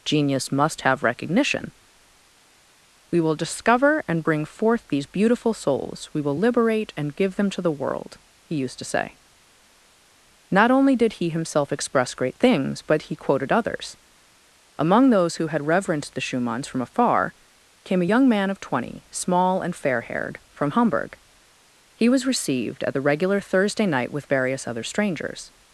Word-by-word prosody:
"Genius 140 -3 +1
must 145 +3 +1
have 130 -1 +2
recognition 150 - 0 1.4
we 170 - +3
will 160 -1 +1
discover 250 - +2
and 165 -1 -1
bring 155 -1 0
forth 225 +7 0
these 140 -1 -2
beautiful 225 - +1
souls; 140 - -4
we 155 - -2
will 145 0 -2
liberate 225 -1 +2
and 145 -2 -6
give 195 0 -1
them 200 -1 +1
to 190 - -7
the 170 -3 0
world," 135 -3 -7 0.2
he - - -9
used 130 -4 -5
to - - -10
say. - - -4 1.3
Not 205 +6 +6
only 270 +1 +6
did 230 -3 +2
he 175 -3 -3
himself 155 -3 -2
express 125 -2 -1
great 130 0 -4
things, 140 - +2
but 155 0 +1
he 160 - -8
quoted 135 +1 -1
others. 230 +3 -1 0.8
Among 215 +11 +6
those 180 -7 +3
who 165 - -2
had 155 -2 -4
reverenced 170 -3 0
the 130 - -6
Schumanns 125 0 -3
from 130 - -4
afar, 240 - +1 0.5
came 185 -3 0
a 190 - 0
young 255 +5 +6
man 200 -5 +3
of 195 - -5
twenty, - - -6
small 185 0 +1
and 175 - -4
fair 125 -8 -1
haired, - - -7
from 145 0 -3
Hamburg. 235 -1 +1 0.8
He 230 +1 +4
was 270 0 +2
received 145 - -2
at - - -3
the 140 - -2
regular 185 +8 +2
"Thursday 195 +3 +1
Night" 130 -10 0
with 145 -2 -7
various 130 -1 -1
other 115 -1 -6
strangers. 200 - -4
170 Hz, 165 wpm, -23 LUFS, 140-215 Hz, 1.4 s, Not